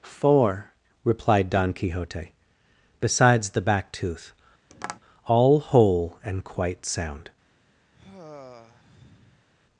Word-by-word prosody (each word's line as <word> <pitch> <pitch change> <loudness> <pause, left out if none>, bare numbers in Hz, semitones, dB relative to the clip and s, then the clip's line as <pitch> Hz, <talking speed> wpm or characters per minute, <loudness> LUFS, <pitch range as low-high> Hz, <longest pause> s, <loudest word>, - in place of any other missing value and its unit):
"Four," 120 -9 +1 0.3
replied 110 -4 +1
Don 95 -1 0
Quixote, 90 -3 -8 0.7
"besides 120 -5 +3
the - - -2
back 100 -3 -1
tooth, 85 -4 -9 0.9
all 125 +6 +5
whole 95 - +2
and 95 -4 -7
quite 90 -1 -6
sound." 80 -1 -7
100 Hz, 80 wpm, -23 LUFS, 90-115 Hz, 0.9 s, all